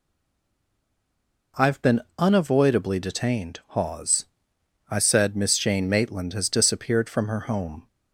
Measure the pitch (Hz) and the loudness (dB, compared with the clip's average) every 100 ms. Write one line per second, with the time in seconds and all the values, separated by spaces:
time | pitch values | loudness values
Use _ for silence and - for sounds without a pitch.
0 | _ _ _ _ _ _ _ _ _ _ | _ _ _ _ _ _ _ _ _ _
1 | _ _ _ _ _ - 135 139 127 117 | _ _ _ _ _ -2 -2 2 2 2
2 | - - 175 202 147 135 139 117 92 95 | -2 -2 2 2 2 4 4 2 0 -4
3 | 92 - 120 120 82 - _ 110 82 80 | -4 -4 -2 -2 -6 -12 _ -4 -4 -6
4 | - - - _ _ _ _ _ _ 104 | -2 -2 -4 _ _ _ _ _ _ -2
5 | - 113 101 101 98 - 110 98 92 104 | 2 4 4 0 0 0 0 0 2 2
6 | 117 98 90 98 90 120 - 101 - 113 | 0 -4 -6 -4 -2 2 2 0 0 0
7 | 113 - 107 107 - 107 85 78 - _ | 0 -2 -2 -4 -4 -4 -4 -10 -18 _
8 | _ | _